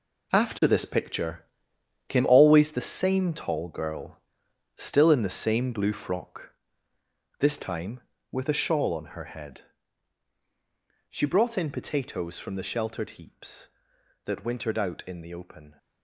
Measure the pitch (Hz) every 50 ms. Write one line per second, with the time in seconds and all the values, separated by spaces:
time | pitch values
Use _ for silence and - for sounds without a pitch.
0 | _ _ _ _ _ _ - 202 233 226 - - 165 147 113 95 - - - 117
1 | - - - - 85 82 82 - _ _ _ _ _ _ _ _ _ _ _ _
2 | _ _ - 127 131 123 127 131 151 151 156 151 151 147 - 160 - - - -
3 | - 190 190 190 185 175 151 - - - 82 78 85 85 - - 80 78 78 76
4 | 71 80 - _ _ _ _ _ _ _ _ _ _ _ _ - - - - 139
5 | 151 165 151 127 107 92 - - - 113 110 117 127 127 113 110 98 104 104 -
6 | - - 90 90 - _ _ - - - _ _ _ _ _ _ _ _ _ _
7 | _ _ _ _ _ _ _ _ 135 147 147 - - - 90 82 85 98 123 123
8 | _ _ _ _ _ _ - 127 127 - 147 - - - 165 147 135 101 85 78
9 | 78 80 - 85 78 - - 80 76 71 67 - - _ _ _ _ _ _ _
10 | _ _ _ _ _ _ _ _ _ _ _ _ _ _ _ _ _ _ _ _
11 | _ _ - - 151 139 165 190 233 226 - - 165 147 - 123 - - - 143
12 | 131 - - 95 87 85 - - - 104 98 95 92 - - 117 110 110 - -
13 | 110 - - - 85 - _ _ - - - - - _ _ _ _ _ _ _
14 | _ _ _ _ _ - 101 - 98 117 123 117 - 113 101 110 104 92 87 -
15 | - - 90 85 82 85 87 87 87 _ - 78 76 73 73 _ _ _ _ _